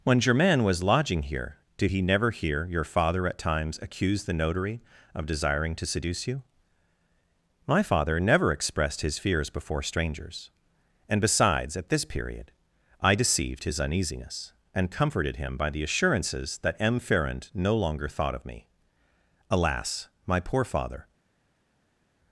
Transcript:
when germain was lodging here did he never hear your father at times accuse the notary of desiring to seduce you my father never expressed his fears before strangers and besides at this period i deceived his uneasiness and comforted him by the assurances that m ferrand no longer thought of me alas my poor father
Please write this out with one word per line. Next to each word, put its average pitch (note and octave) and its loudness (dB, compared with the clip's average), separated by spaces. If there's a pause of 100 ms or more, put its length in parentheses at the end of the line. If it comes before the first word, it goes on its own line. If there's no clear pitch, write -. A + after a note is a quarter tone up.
when B2+ 6
germain C3 4
was F#2 2
lodging G2+ 2
here C#2 -8 (200)
did F#2+ 2
he F#2+ 0
never G2+ 4
hear D#2+ -2
your E2+ -2
father F2+ 2
at E2+ -4
times D#2 -2
accuse G2+ -2
the F#2 -4
notary F2+ -2 (320)
of D#2 -6
desiring D#2 0
to - -6
seduce E2+ -4
you C3 -4 (1200)
my E3 4
father D#2+ 2
never A2 4
expressed - -2
his D2+ -2
fears D#2+ 0
before - -6
strangers - -6 (580)
and G#2 2
besides F2 4
at - -8
this D3+ 0
period A#1 -8 (480)
i G2 6
deceived E2+ 0
his F#2 -4
uneasiness C#2+ -4 (200)
and F#2 0
comforted F2 -2
him C2 -6
by D2+ 0
the C#2+ -4
assurances D#2+ -2
that - -2
m A#2 2
ferrand C#2 -2
no G2 0
longer D2+ -2
thought C#2 -2
of B1 -12
me A#1 -14 (840)
alas D#2 0 (180)
my F2+ 2
poor B2 0
father B1+ -4 (1200)